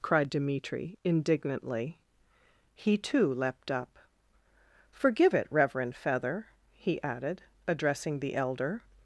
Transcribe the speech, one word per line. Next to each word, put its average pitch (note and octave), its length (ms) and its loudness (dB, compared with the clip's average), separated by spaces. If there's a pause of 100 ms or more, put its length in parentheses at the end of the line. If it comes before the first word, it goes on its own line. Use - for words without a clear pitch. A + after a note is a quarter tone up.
cried D3 300 2
Dmitri C#3+ 720 -4
indignantly. D3+ 960 -2 (720)
He G#3 240 2
too G3+ 340 2
leapt B2+ 380 -4
up. B2+ 300 -6 (920)
"Forgive C#4 440 4
it, C3+ 160 2
reverend C3 440 2
Feather," C#3 520 -2 (260)
he - 300 -4
added, C3+ 400 -6 (240)
addressing D3 520 -2
the C#3 140 -4
elder. C3 480 -2 (240)